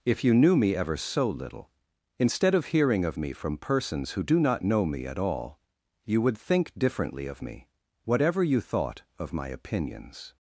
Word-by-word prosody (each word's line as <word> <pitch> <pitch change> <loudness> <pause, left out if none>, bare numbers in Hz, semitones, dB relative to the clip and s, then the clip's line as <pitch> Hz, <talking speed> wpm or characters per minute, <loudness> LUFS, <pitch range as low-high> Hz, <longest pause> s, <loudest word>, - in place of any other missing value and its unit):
If 120 -2 0
you 125 -3 +6
knew 160 +10 +7
me 100 -5 +3
ever 80 -4 -2
so - - -1
little, - - -10 0.5
instead 185 +10 +3
of 175 - +1
hearing 130 - +3
of 80 - -4
me 70 -3 -4
from 75 0 -6
persons 105 - -2
who - - -3
do 160 +3 +3
not 130 -6 +2
know 105 0 +2
me 70 -4 -5
at 65 0 -8
all, - - -4 0.5
you 110 +1 +1
would 120 -3 +1
think 180 +5 0
differently 70 - -2
of 70 -2 -10
me, - - -11 0.4
whatever 155 +11 +2
you 135 -7 +2
thought - - -4
of - - -8
my 70 - -4
opinions. 65 - -8
115 Hz, 190 wpm, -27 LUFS, -, 0.5 s, knew